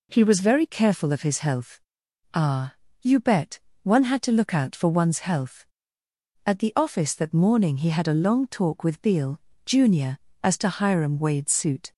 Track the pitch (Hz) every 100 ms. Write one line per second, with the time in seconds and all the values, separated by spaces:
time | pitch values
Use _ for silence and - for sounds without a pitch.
0 | _ - 214 196 196 277 320 - 220 180
1 | 151 143 156 - 156 127 123 - _ _
2 | _ _ _ 170 151 135 131 _ _ _
3 | 254 262 254 190 165 - _ _ 185 233
4 | 254 269 - 226 214 160 131 - 175 170
5 | 165 156 185 160 131 - _ _ _ _
6 | _ _ _ _ - 196 220 - 311 -
7 | 147 - 156 165 185 233 175 135 165 160
8 | 165 156 185 240 269 - 175 - 165 151
9 | 220 175 135 151 _ _ - 262 254 170
10 | 131 139 - _ 190 - 196 - 202 185
11 | 147 147 156 143 143 - 165 135 -